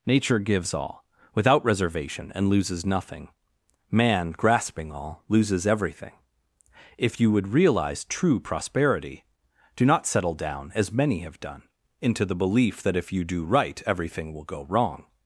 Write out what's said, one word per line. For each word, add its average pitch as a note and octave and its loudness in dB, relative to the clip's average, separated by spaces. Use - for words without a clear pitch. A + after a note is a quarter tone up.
Nature B2+ 2
gives G2+ -2
all, - -8
without B2+ 4
reservation, E2+ -2
and G2 0
loses F#2 0
nothing; F2+ -4
man, G#2 2
grasping E2+ 0
all, D2+ -12
loses G2+ 2
everything. G#2 -2
If - -2
you A2+ 4
would G2 2
realize G2+ 2
true D3 0
prosperity B2 -2
do B2 2
not D3 4
settle F2+ 0
down, D2+ -8
as G#2 0
many B2 0
have E2 -14
done, D2 -12
into A#2 0
the F#2+ -2
belief G2 2
that F#2 0
if F2 -4
you F#2 0
do E2+ -4
right G2+ 0
everything E2 -4
will D#2 -12
go D2 -10
wrong. G2 -2